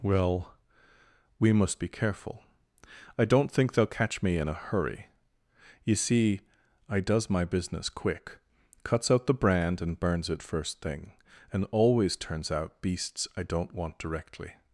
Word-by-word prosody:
"Well, 90 -2 +1 0.8
we 110 0 +6
must 100 -3 +3
be - - -3
careful. - - -4 0.7
I 115 - +5
don't 125 +5 +5
think 130 -3 +3
they'll 115 - +6
catch 115 +1 -2
me 90 -3 +2
in 75 -2 -1
a 75 - -2
hurry. - - -3 0.8
You 110 - +3
see, 110 -3 +3 0.5
I 100 - +1
does 110 +4 +1
my 90 -3 +2
business 90 +1 -3
quick: - - -5 0.4
cuts 120 +1 +1
out 125 0 +4
the 140 - +6
brand 90 -7 +2
and 85 0 -4
burns 85 -2 0
it - - -4
first - - -5
thing, - - -8 0.4
and 100 -1 -1
always 110 -4 +5
turns 80 -2 -6
out 80 0 -4
beasts 90 -2 -2
I - - -4
don't 85 +1 -4
want 80 -3 -7
directly." 80 -1 -9
95 Hz, 160 wpm, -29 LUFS, 85-110 Hz, 0.8 s, we